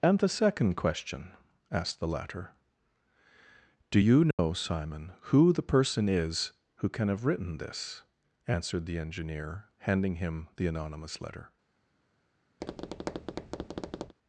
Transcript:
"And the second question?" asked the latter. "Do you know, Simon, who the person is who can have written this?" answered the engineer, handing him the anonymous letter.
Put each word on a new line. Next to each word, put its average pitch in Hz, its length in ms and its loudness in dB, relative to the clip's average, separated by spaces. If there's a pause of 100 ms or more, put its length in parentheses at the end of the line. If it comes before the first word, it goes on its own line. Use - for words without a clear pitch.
"And 185 140 6
the 190 120 4
second 131 480 4
question?" - 560 -2 (360)
asked - 300 -4
the 82 80 -2
latter. - 460 -6 (1400)
"Do 104 80 8
you 120 260 8
know, 87 300 2
Simon, 78 580 -6 (120)
who 165 280 6
the 156 100 2
person 131 460 2
is 82 460 0 (220)
who 104 120 -2
can 104 220 0
have 104 160 -2
written 87 320 -2
this?" - 460 -12 (440)
answered 85 380 -2
the 85 120 -4
engineer, 80 680 -8 (120)
handing 95 360 0
him 82 400 -4
the 90 120 0
anonymous 78 520 -6
letter. - 320 -12 (2750)